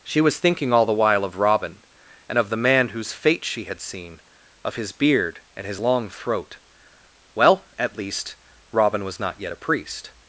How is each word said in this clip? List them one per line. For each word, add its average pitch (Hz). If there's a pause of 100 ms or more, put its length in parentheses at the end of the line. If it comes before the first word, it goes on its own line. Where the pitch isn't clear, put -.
She -
was 156
thinking 170
all 117
the 110
while 107
of 90
Robin, 104 (480)
and 117
of 107
the 110
man 127
whose 110
fate -
she 110
had 95
seen, 85 (420)
of 117
his 110
beard 117 (140)
and 98
his 98
long 117
throat. 101 (760)
Well, 160 (140)
at 120
least, - (360)
Robin 107
was 95
not 95
yet 90
a -
priest. - (160)